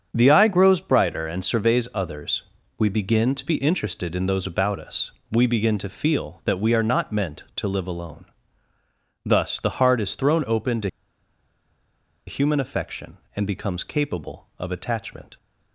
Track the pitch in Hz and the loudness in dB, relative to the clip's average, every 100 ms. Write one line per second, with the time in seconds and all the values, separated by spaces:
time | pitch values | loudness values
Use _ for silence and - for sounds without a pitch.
0 | _ 113 123 160 214 175 190 185 - 127 | _ 2 6 6 4 4 4 4 2 2
1 | 92 80 80 90 - 117 110 120 113 107 | 2 -2 -4 -4 -2 0 2 2 0 -4
2 | 85 73 73 - _ _ _ _ 107 104 | -4 -6 -6 -8 _ _ _ _ 0 0
3 | 95 110 120 135 - 156 139 175 104 - | 0 2 2 -2 -2 0 0 0 -4 -4
4 | 87 90 92 95 92 85 98 98 - - | -4 -2 0 0 -2 -2 -2 -4 -8 -8
5 | - _ _ 113 123 113 110 107 98 - | -8 _ _ 2 2 2 0 0 -4 -4
6 | 156 135 76 85 - 95 110 113 110 143 | -2 0 -4 -6 -4 0 2 2 2 0
7 | 151 107 87 76 - - 101 95 90 87 | -2 -4 -4 -6 -14 -6 -2 -2 -2 -6
8 | 85 - - _ _ _ _ _ _ _ | -8 -12 -20 _ _ _ _ _ _ _
9 | _ _ 104 104 80 - 104 - 127 123 | _ _ 2 2 2 -2 -4 2 2 2
10 | 101 - 135 165 127 113 123 117 101 _ | -2 0 0 0 0 0 0 -2 -4 _
11 | _ _ _ _ _ _ _ _ _ _ | _ _ _ _ _ _ _ _ _ _
12 | _ _ - - 147 147 127 95 82 - | _ _ -14 0 2 2 0 -4 -4 -10
13 | - 85 _ - 101 98 104 87 - 151 | -14 -18 _ -4 -4 -2 -4 -4 -4 -4
14 | 143 90 76 - _ _ 90 90 - 113 | -2 -4 -6 -14 _ _ -6 -6 -4 -4
15 | - - - - _ _ _ | -6 -16 -18 -20 _ _ _